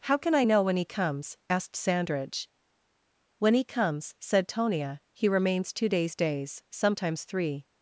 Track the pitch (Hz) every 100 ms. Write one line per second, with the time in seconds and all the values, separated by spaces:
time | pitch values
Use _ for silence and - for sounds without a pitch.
0 | - 285 339 311 233 214 190 180 175 -
1 | 170 139 - - _ 180 - - - 180
2 | 170 143 135 - - _ _ _ _ _
3 | _ _ _ _ 214 240 262 247 190 151
4 | - - - 196 185 226 233 165 139 143
5 | _ _ 208 190 190 185 185 - 220 185
6 | 165 - 165 143 139 - _ - 208 208
7 | 175 160 - 190 165 143 - _